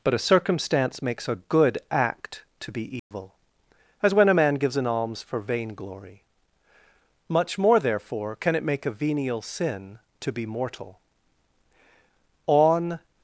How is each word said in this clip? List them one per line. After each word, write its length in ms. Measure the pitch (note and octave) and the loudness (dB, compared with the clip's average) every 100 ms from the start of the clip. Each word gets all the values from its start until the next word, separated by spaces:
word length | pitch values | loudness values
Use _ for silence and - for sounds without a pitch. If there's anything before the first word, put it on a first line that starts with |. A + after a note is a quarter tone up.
But 100 | - | 0
a 60 | - | 0
circumstance 800 | - F#3 F3+ F3 - C#3+ B2+ - | 4 4 4 -2 0 0 0 -2
makes 260 | C3 A#2 - | -6 -6 -6
a 100 | G#2+ _ | -6 _
good 280 | D#3+ C#3+ - _ | 4 4 2 _
act 500 | C#3+ A#2+ - - - _ _ | -2 0 -4 -14 -18 _ _
to 100 | - | -10
be 120 | A2 A2 | -8 -8
evil, 380 | B2+ _ G#2 F#2+ _ _ _ _ _ _ _ | -10 _ -14 -14 _ _ _ _ _ _ _
as 120 | G3+ | 2
when 160 | G3+ G3 | 6 6
a 40 | |
man 220 | F3+ D3 | 6 4
gives 220 | C#3+ C3+ C3+ | 2 0 0
an 100 | B2 | 0
alms 340 | A#2 A2+ A2+ | -2 -2 -6
for 180 | - A#2+ | -8 -8
vainglory. 840 | G#2 A#2+ A2+ G2 G2 F#2+ G2 G2+ _ _ _ _ _ _ _ _ _ _ _ | -4 -4 -4 -10 -12 -12 -16 -20 _ _ _ _ _ _ _ _ _ _ _
Much 300 | E3 F3 - | -2 -2 0
more, 220 | G3 A#3 | 4 4
therefore, 560 | C3+ G#2+ - A2+ G#2 A2 | 4 -2 -4 -8 -6 -4
can 200 | - E3 | -2 0
it 80 | |
make 220 | D3+ C#3+ C#3 | -2 -2 -4
a 60 | |
venial 500 | G#2+ D3+ D3 C3 A#2 | -2 -2 -2 -2 -4
sin 560 | - - E3 G2+ G2 G#2 _ _ | -8 -6 -4 -4 -10 -18 _ _
to 120 | - | -6
be 140 | A#2 A2+ | -6 -6
mortal. 540 | A2+ B2+ - G2+ F#2+ _ _ _ _ _ _ _ _ _ _ _ _ _ _ - | -4 -6 -8 -16 -18 _ _ _ _ _ _ _ _ _ _ _ _ _ _ 2
On 540 | D3 D#3 E3 E3+ E3 _ _ | 6 6 4 -2 -8 _ _